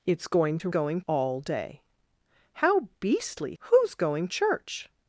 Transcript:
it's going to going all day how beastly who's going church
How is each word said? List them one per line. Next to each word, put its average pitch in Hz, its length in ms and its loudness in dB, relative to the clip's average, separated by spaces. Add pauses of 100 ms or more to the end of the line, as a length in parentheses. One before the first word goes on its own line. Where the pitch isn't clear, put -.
it's 175 220 0
going 160 320 2
to 180 120 -4
going 170 400 0
all 131 340 0
day 123 400 -6 (720)
how 339 360 2 (100)
beastly 190 600 -2
who's 480 360 4
going 160 320 -2
church - 600 -4 (200)